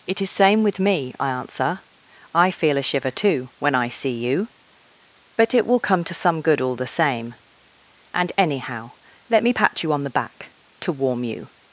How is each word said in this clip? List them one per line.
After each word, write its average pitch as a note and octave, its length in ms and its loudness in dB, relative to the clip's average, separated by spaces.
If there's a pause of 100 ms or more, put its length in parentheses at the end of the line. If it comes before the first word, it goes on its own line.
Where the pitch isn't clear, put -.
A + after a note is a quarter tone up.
"It F#3+ 140 -4
is G3 100 -2
same G#3 320 4
with G3+ 160 0
me," F3 400 0
I C#3 100 0
answer. C3 520 -4 (520)
"I F3 160 6
feel D3+ 280 0
a C#3 40 0
shiver, C3+ 300 -2
too, C#3 380 0 (100)
when C#3 160 0
I A#2+ 140 0
see B2+ 240 -2
you. B2+ 340 -2 (880)
But A3+ 180 2
it B3 120 4
will A#3+ 140 2
come F3+ 260 0
to - 80 -6
some E3 280 0
good D3+ 180 2
all B2+ 160 0
the B2 120 -4
same. A#2 480 -2 (800)
And, F3 240 -2
anyhow, C3 540 -2 (380)
let A3+ 140 4
me A#3 100 2
pat - 320 0
you D#3+ 80 0
on C#3+ 140 0
the C#3 40 -4
back, - 420 -4 (300)
to E3+ 120 -2
warm C3 300 0
you." A2+ 260 -6 (240)